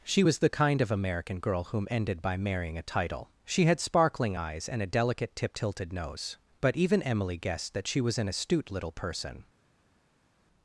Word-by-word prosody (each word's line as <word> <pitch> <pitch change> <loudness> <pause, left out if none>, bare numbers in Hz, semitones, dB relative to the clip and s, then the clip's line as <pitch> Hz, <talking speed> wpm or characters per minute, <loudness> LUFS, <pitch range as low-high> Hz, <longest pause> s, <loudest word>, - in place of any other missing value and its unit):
She 195 0 +4
was 165 -6 +6
the 155 - +6
kind 145 -2 +3
of 125 - +2
American 95 -2 -2
girl 90 -3 -1
whom 105 -1 -3
ended 105 -8 -1
by 95 -1 -1
marrying 90 -4 -3
a - - -7
title. - - -3
She 185 - +3
had 170 -3 +5
sparkling 135 - +3
eyes 80 -1 -5
and 120 -6 -3
a - - -2
delicate 115 +5 0
tip - - -4
tilted - - -4
nose. - - -6 0.2
But 130 0 +3
even 185 +3 +4
Emily 100 -8 -1
guessed 85 -1 -4
that 100 -1 -4
she 145 - +1
was 120 -2 +1
an 110 -4 0
astute 135 - 0
little 85 -4 -5
person. - - -7
105 Hz, 190 wpm, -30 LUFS, 90-140 Hz, 0.2 s, was